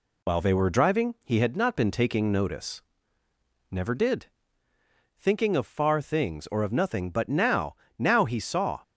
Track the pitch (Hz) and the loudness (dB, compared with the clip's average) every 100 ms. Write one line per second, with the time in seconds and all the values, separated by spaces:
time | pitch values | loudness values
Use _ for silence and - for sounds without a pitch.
0 | _ _ - 87 95 95 95 101 160 202 | _ _ -2 0 4 4 4 4 2 2
1 | 240 - - 113 120 147 240 - 107 - | -2 -6 -2 2 2 0 -2 0 0 2
2 | 120 113 107 98 98 78 - - _ _ | 0 2 0 0 0 -4 -10 -14 _ _
3 | _ _ _ _ _ _ _ 92 92 123 | _ _ _ _ _ _ _ -4 -2 0
4 | 240 240 - _ _ _ _ _ _ _ | 0 0 -6 _ _ _ _ _ _ _
5 | _ _ 185 208 220 165 - - 151 151 | _ _ 0 0 2 0 -2 -2 0 0
6 | - 156 110 78 - 107 104 123 185 101 | 0 -2 -2 -4 -4 -2 0 0 0 -2
7 | 90 98 - 147 233 156 73 - _ - | -2 -4 -2 0 0 -2 -4 -10 _ -2
8 | 143 233 139 117 - 175 185 78 _ | 0 2 0 -2 -4 -2 -2 -6 _